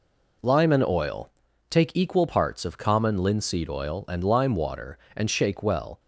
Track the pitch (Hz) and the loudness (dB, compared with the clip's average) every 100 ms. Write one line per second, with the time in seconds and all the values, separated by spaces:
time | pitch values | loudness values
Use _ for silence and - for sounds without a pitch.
0 | _ _ _ _ 117 143 165 139 123 90 | _ _ _ _ 2 4 4 4 2 0
1 | 71 52 - _ _ _ _ 165 160 170 | -2 -6 -14 _ _ _ _ 2 2 0
2 | 185 185 165 - 73 - - - 107 107 | 0 2 2 2 0 -4 -10 -4 0 2
3 | 110 101 92 104 - 90 78 71 73 87 | 2 0 0 0 -2 -4 -4 -4 -4 -6
4 | - 87 95 117 135 95 71 67 62 - | -6 -2 0 2 2 0 -2 -6 -12 -16
5 | _ - 107 - 107 - 104 82 - - | _ -6 -4 0 -2 0 -2 -2 -6 -16